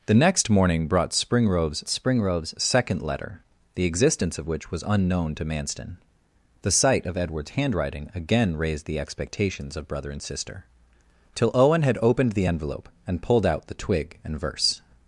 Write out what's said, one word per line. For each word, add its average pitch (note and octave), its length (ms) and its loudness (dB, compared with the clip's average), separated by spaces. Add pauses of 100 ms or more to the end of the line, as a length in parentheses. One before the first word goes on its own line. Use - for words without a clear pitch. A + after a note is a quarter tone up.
The G#2+ 80 4
next E3+ 340 4
morning F2+ 380 4
brought E2+ 240 2
Springrove's F2+ 760 0
Springrove's F#2+ 720 -2
second - 460 0
letter, D2+ 400 -8 (320)
the F2+ 100 -2
existence F2+ 540 0
of D2 80 -8
which D#2+ 240 -6
was E2+ 160 -6
unknown F2+ 480 2
to E2 100 -6
Manston. D#2 520 -6 (680)
The G2+ 80 0
sight B2+ 360 2
of F2+ 100 -4
Edward's D#2+ 340 -4
handwriting D2 640 -2
again F#2 400 0
raised D#2 320 -2
the D2+ 120 -4
expectations D2 760 -6
of D2+ 140 -10
brother C#2+ 220 -8
and D2+ 120 -10
sister, - 440 -12 (680)
till A2+ 200 2
Owen D3 280 6
had B2+ 180 2
opened A#2 320 2
the G2 140 2
envelope D#2 420 -2 (200)
and F2+ 160 -4
pulled A2+ 240 0
out D#2+ 180 0
the - 100 -16
twig - 480 -4
and D#2 160 -6
verse. - 440 -4 (240)